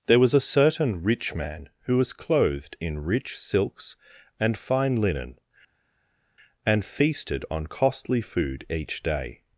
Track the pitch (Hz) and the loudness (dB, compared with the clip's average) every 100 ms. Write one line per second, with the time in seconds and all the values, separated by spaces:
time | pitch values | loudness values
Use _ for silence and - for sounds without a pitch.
0 | - 120 127 143 - 143 147 - 143 90 | 6 6 6 4 4 4 4 2 -2 0
1 | 90 117 - 78 76 76 76 _ - 127 | 0 0 -2 -6 -6 -8 -16 _ 0 0
2 | 131 - - 156 92 71 - - 82 76 | 0 -4 -2 2 2 0 -8 -8 -6 -4
3 | 78 120 - - - 98 98 - - - | -2 -2 -2 -8 0 0 0 -4 -10 -12
4 | _ - _ _ 110 110 - 131 135 120 | _ -20 _ _ -2 -2 -2 0 2 2
5 | 104 71 64 - _ _ _ _ _ _ | 2 0 -6 -14 _ _ _ _ _ _
6 | _ _ _ _ _ _ - 107 - - | _ _ _ _ _ _ 0 0 -2 0
7 | 151 151 - 69 - 80 78 - 135 - | 0 0 -6 -6 -4 -6 -6 0 0 0
8 | - 175 - 90 69 67 - 82 76 - | -2 -4 -2 -2 -2 -4 -6 -6 -6 -6
9 | 82 73 62 57 _ | -4 -4 -6 -12 _